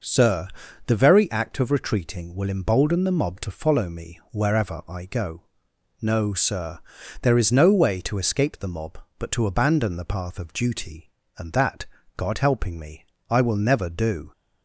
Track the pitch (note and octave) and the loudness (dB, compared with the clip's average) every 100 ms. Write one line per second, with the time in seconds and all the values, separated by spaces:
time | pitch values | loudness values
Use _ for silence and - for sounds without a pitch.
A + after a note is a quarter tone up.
0 | - - A#2 F2 F2 - - - - A2 | 0 2 4 2 -6 -14 -18 -14 -2 4
1 | C3 G3 G#3 A2 A2+ - B2 C#3 - G#2+ | 6 6 4 -2 -4 -2 0 0 0 -4
2 | F2 F2 E2+ F2+ G2 F#2+ F#2 A#2 D3 E3+ | -2 -10 -10 -6 -4 -2 2 4 4 2
3 | F#3+ F3+ F#2 G2 - - D#3 C#3+ F#2 E2+ | 2 0 -2 -4 -10 -2 0 2 0 -8
4 | E2 E2 _ G#2+ G#2 A2 G#2+ E2 - F2+ | -12 -18 _ -2 2 2 0 -6 -10 -12
5 | F2+ B2 F#2 D#2+ _ _ _ _ _ _ | -6 -4 -4 -6 _ _ _ _ _ _
6 | A2 A2+ G#2 G2 - G2 E2 D#2 - - | 0 0 0 -2 -2 -2 -6 -10 -18 -20
7 | - - B2 A#2+ G#2+ B2+ F3 G#3 B2+ F#2+ | -16 0 4 4 4 6 6 6 2 0
8 | - G2+ - - D3 - F#2+ E2+ D#2+ - | -4 -2 -2 0 -2 -2 -8 -6 -10 -12
9 | - _ A#2 - G#2+ F2+ C3+ D#3+ A2 F2 | -18 _ -6 -2 0 2 2 2 0 -4
10 | E2+ G2 F2+ - E2+ - B2 A2+ E2 D#2 | -4 -4 -4 -8 -8 -4 -2 -2 -8 -14
11 | _ _ _ - E2+ B2+ C3 - - - | _ _ _ -14 -4 -2 -2 -4 -18 -18
12 | _ - F#2 A2 C#3 B2+ G2 E2+ D2+ D2+ | _ -6 -4 0 0 2 -2 -4 -12 -18
13 | _ _ _ A#2+ A#2+ G#2 G#2+ C3 F2 E2 | _ _ _ 2 2 2 2 2 0 -2
14 | A2+ F2 D2+ _ _ _ | -2 -2 -8 _ _ _